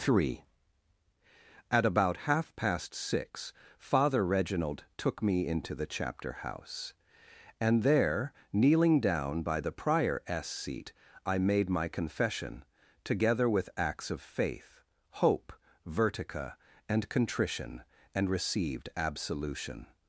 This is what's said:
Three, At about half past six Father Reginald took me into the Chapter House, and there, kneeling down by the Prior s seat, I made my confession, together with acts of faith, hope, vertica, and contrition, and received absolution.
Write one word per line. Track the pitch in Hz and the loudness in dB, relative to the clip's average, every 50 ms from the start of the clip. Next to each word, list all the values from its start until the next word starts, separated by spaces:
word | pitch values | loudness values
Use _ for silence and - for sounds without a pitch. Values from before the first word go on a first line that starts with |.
Three, | - - 123 98 80 65 58 - - _ _ _ _ _ _ _ _ _ _ _ _ _ _ _ _ _ - - - - - - _ _ | 4 4 4 4 4 2 -2 -6 -12 _ _ _ _ _ _ _ _ _ _ _ _ _ _ _ _ _ -20 -20 -20 -20 -20 -20 _ _
At | 117 117 110 | 2 4 4
about | 110 87 104 98 90 87 - - | 4 4 4 4 4 0 -2 0
half | 151 147 160 160 - _ | 0 0 0 0 -6 _
past | - 123 107 87 82 - - - | -2 0 0 0 0 -4 -8 -10
six | - - - - 78 - - - - - - _ - - - - | -10 -4 -2 -2 -2 -2 -4 -12 -12 -12 -12 _ -18 -20 -20 -20
Father | _ - - - 131 139 147 131 117 98 | _ -4 0 2 2 4 4 2 2 2
Reginald | 87 95 95 90 - 98 87 82 76 76 - - _ _ | 4 2 2 2 0 0 0 0 -2 -4 -6 -12 _ _
took | - - 135 - - | -4 -4 -4 -2 0
me | 110 104 92 90 87 | 0 2 2 2 2
into | 71 82 82 73 - - | 2 0 -2 -2 -4 -4
the | 65 76 | -4 -4
Chapter | - - - 80 64 - - - 65 62 - | -6 -4 -6 -6 -6 -6 -6 -8 -8 -8 -6
House, | - 64 50 50 - - - - - - - _ _ _ _ - - - - - - - - _ | -8 -8 -8 -8 -12 -12 -12 -12 -12 -12 -14 _ _ _ _ -20 -20 -20 -20 -20 -20 -20 -6 _
and | 113 113 117 117 104 | 2 4 4 4 4
there, | 135 151 143 104 78 76 95 127 143 _ - - _ | 4 4 4 4 2 0 -2 -4 -6 _ -18 -14 _
kneeling | - 101 117 139 160 160 170 165 160 139 | 2 4 6 6 6 6 6 6 4 4
down | 110 101 87 76 69 69 76 85 | 4 2 0 0 -2 -2 -2 -2
by | 85 85 80 80 | -2 0 -2 0
the | 73 80 - | -2 -4 -6
Prior | - - 151 156 165 135 90 69 - _ | -4 -2 0 0 2 2 0 -2 -4 _
s | - 90 80 76 | -4 -6 -6 -4
seat, | - - - - - 67 53 - - - _ - - - - _ | -8 -10 -8 -8 -8 -8 -8 -10 -14 -18 _ -20 -20 -20 -8 _
I | 95 95 | -2 0
made | 95 92 98 101 104 98 | 2 2 4 4 2 2
my | 87 92 82 82 85 | 2 0 0 0 -2
confession, | - - 85 78 - - 120 110 - - - 60 57 65 - _ _ _ _ _ _ _ _ | -2 -4 -4 -4 -2 -2 -2 -2 -2 -6 -8 -8 -10 -12 -16 _ _ _ _ _ _ _ _
together | - 123 92 107 110 117 110 127 120 | -4 0 2 2 2 2 2 2 2
with | 107 98 90 - - | 2 2 0 -2 -4
acts | - 87 76 76 - - - | -2 -2 -2 -2 -6 -6 -6
of | 85 73 | -6 -8
faith, | - - - - 110 80 60 - - - - - _ _ _ _ _ _ - - | -8 -10 -2 -2 -2 -2 -2 -8 -14 -20 -20 -20 _ _ _ _ _ _ -4 2
hope, | - 156 92 - _ - - _ _ _ _ _ _ | 2 2 2 2 _ -16 -20 _ _ _ _ _ _
vertica, | 85 78 90 113 104 - - 90 - - 78 69 62 - _ _ _ - - _ | -6 0 2 2 2 0 -4 -10 -8 -6 -8 -8 -8 -10 _ _ _ -20 -20 _
and | - 107 110 107 - | -2 0 0 0 0
contrition, | - 135 120 - - - 107 87 - - 64 58 62 62 - _ _ _ - _ _ | 0 0 0 2 2 -2 -2 -2 -2 -8 -8 -10 -12 -14 -16 _ _ _ -20 _ _
and | 98 98 92 | -2 0 0
received | 92 87 - - - 107 87 73 65 60 - - _ | 0 -2 -2 -2 -2 0 0 -2 -2 -6 -10 -10 _
absolution. | - 82 80 73 - - - 85 73 73 73 69 - - - 62 57 58 - _ _ _ | -4 -4 -4 -4 -6 -6 -6 -4 -4 -4 -4 -6 -6 -8 -10 -10 -12 -14 -16 _ _ _